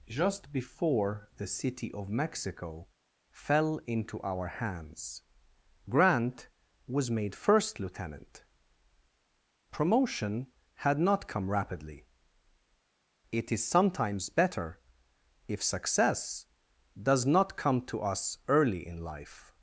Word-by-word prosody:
Just 175 - -1
before 120 -6 -1
the 100 - -6
City 130 +5 -3
of 100 -1 -8
Mexico 95 - -4 0.4
fell 155 +1 +1
into 115 -2 -4
our 90 -2 -4
hands, 85 -5 -7 0.6
Grant 125 +1 +4 0.4
was 130 -1 0
made 105 -4 -2
first 215 +1 +4
lieutenant. 90 -6 -10 1.3
Promotion 150 - +1 0.3
had 145 0 +2
not 195 +4 +2
come 100 -2 -3
rapidly. 85 -8 -4 1.3
It 115 +1 -3
is 110 - +1
sometimes 105 - +2
better 130 - +1 0.7
if - - -5
success - - +1 0.5
does 130 +4 +4
not 190 +7 +4
come 130 -4 +2
to 110 - -5
us 100 -2 -1
early 125 - +4
in 85 0 -10
life. 75 -3 -13
115 Hz, 105 wpm, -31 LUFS, 95-145 Hz, 1.3 s, Grant